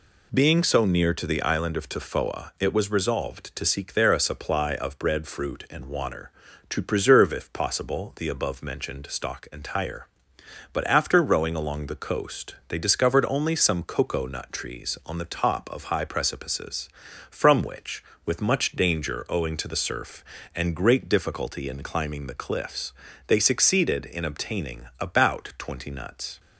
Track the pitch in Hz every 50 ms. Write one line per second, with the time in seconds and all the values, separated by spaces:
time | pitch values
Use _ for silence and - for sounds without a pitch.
0 | _ _ _ _ _ _ 120 131 139 151 160 170 170 - - 120 113 98 90 87
1 | 85 85 85 - - 78 80 - - 73 82 80 82 82 80 80 73 - - -
2 | - - - 80 62 50 - - - - _ _ 95 92 - 107 101 98 104 98
3 | 92 117 117 101 71 - - - - - _ - 101 - - 101 95 - - 110
4 | 113 107 87 78 - - - - - - 80 76 76 73 71 - - 69 69 _
5 | - 80 78 78 78 - - - 71 69 69 - - _ - 82 64 62 71 69
6 | 67 64 - - - - _ - - - - - _ _ - - 92 - 107 101
7 | 98 123 135 120 101 80 78 65 - - - - 76 67 - - - - 73 82
8 | 98 - - - 82 78 69 69 73 69 67 - 76 71 67 69 - - 67 67
9 | 69 - - - - 65 67 - - - - 73 71 - - 98 92 76 53 -
10 | - _ _ _ _ _ _ - - - - - - - _ 82 - - 120 151
11 | 151 - - 175 156 101 95 80 80 82 82 80 76 73 73 76 73 71 76 -
12 | - - 87 60 - - - - - - - - _ _ - 85 80 104 - -
13 | 127 127 127 135 - - 127 143 151 160 165 156 - - 95 87 82 - - -
14 | 131 - - 69 65 65 65 62 - _ - - - 58 60 58 52 - - -
15 | - - 82 85 85 - - - - 117 73 58 - - - - - - 82 78
16 | 80 - - 82 - - - 71 - - - - - - - - - - _ -
17 | - - - - - - - - - 151 147 120 - 50 50 - _ - - -
18 | _ - - _ _ - 82 - 104 107 131 135 - - - - 92 90 82 80
19 | 73 - 62 60 - - 82 87 82 80 80 76 - 78 - - - - 58 58
20 | 57 - - - - - - - - - _ 85 85 85 80 80 92 113 131 123
21 | - 92 101 95 - 82 73 73 65 60 - - 67 67 65 69 69 - - 82
22 | 80 73 76 71 69 65 65 - - - - 80 - - - - - - _ -
23 | - - - - - - - 110 - - 123 - - - 190 190 160 - 73 69
24 | 65 - 71 85 85 78 73 - - - 113 101 78 64 58 57 60 - - -
25 | 98 90 - 123 131 95 65 - - - - - - - 71 65 - 71 69 65
26 | 53 - - - - - - - _ _ _